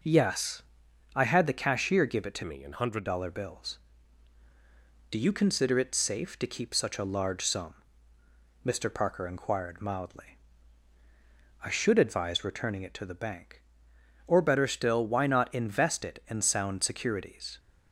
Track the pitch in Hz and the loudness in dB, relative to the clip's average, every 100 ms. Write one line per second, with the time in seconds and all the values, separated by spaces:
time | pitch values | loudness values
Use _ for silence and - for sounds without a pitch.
0 | 160 156 107 - - - - - - _ | 6 6 6 0 -6 -8 -16 -20 -20 _
1 | - 131 120 170 156 131 143 127 - 196 | -8 0 4 4 4 0 0 0 2 4
2 | 131 110 98 - 85 69 71 73 120 107 | 4 0 -4 -8 -8 -10 -12 -4 -2 -2
3 | 95 90 92 92 95 - - - _ - | -2 -2 -4 -6 -10 -10 -12 -14 _ -20
4 | _ - - - - - - - - - | _ -20 -20 -20 -20 -20 -20 -20 -20 -20
5 | - 110 147 208 202 - 135 127 131 - | -8 -2 -2 2 2 2 2 2 2 -2
6 | - 107 170 - 123 - 117 - 117 - | -2 -4 -6 -6 -6 -6 -4 -2 -4 -4
7 | 98 98 95 92 - 101 85 - _ _ | -2 0 -2 -2 -2 -2 -6 -16 _ _
8 | - - _ - _ _ 127 - 113 - | -20 -20 _ -20 _ _ -4 -2 -4 0
9 | 101 - 90 90 - 98 87 85 104 95 | -2 -2 -8 -6 -2 -2 -4 -8 -6 -6
10 | 90 - - - - - - - _ _ | -8 -14 -20 -20 -20 -20 -20 -20 _ _
11 | - - - - - - - - - 220 | -20 -20 -20 -20 -20 -12 -6 0 4 6
12 | 147 - 87 87 98 - 117 98 92 - | 4 0 -4 -4 -4 -4 -6 -4 -10 -10
13 | 95 87 110 90 90 - _ _ - - | -12 -8 -8 -10 -18 -20 _ _ -20 -20
14 | _ _ - 175 160 135 135 - 120 117 | _ _ 4 4 6 4 2 2 2 2
15 | 110 120 143 131 123 127 110 98 156 - | 2 2 4 2 2 -2 -2 2 2 0
16 | 87 - - 110 - 107 98 95 - - | -6 -10 -8 0 0 2 -2 -2 -2 -2
17 | 123 101 90 - - - _ _ _ | -2 -4 -6 -14 -14 -16 _ _ _